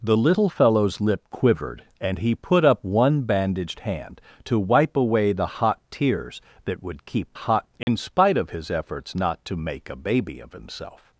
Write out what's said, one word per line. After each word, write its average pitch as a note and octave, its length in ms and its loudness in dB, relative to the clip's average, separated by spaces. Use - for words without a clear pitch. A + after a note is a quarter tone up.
The A2 140 4
little F3 320 4
fellow's A2 500 2
lip G#2 300 0
quivered, D2+ 540 0
and F#2 180 -2
he A2+ 160 0
put F3 320 2
up C3 180 4
one B2 380 2
bandaged G2 600 -2
hand - 380 -8
to A#2 120 0
wipe A#2+ 400 2
away A2 340 2
the F#2 140 0
hot A2 340 -2
tears F#2+ 500 -2
that F#2 160 -6
would E2+ 240 -12
keep - 300 -6
hot, - 340 -2
in - 180 2
spite F#3 400 0
of F#2 140 -4
his E2 180 -8
efforts D#2 460 -6
not F2+ 300 -2
to F#2+ 120 -6
make D#2+ 320 -8
a C#2+ 60 -10
baby F#2 440 -2
of A#1 140 -18
himself. - 480 -16